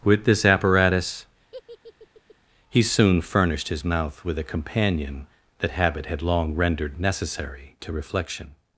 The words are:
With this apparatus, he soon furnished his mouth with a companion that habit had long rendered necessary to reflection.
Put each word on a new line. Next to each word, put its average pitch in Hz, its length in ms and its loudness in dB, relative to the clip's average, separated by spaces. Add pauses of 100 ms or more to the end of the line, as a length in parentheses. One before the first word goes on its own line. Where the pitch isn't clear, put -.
With 104 220 4
this 107 200 4
apparatus, 92 800 2 (1400)
he 123 140 4
soon 95 400 4
furnished 85 480 0
his 73 140 -6
mouth 82 420 -4
with 82 140 -4
a 78 60 -6
companion 78 800 -4 (320)
that - 120 -2
habit 80 360 0
had 82 160 -6
long 85 320 0
rendered 80 460 -2
necessary 73 800 -6
to - 120 -10
reflection. 78 640 -8 (220)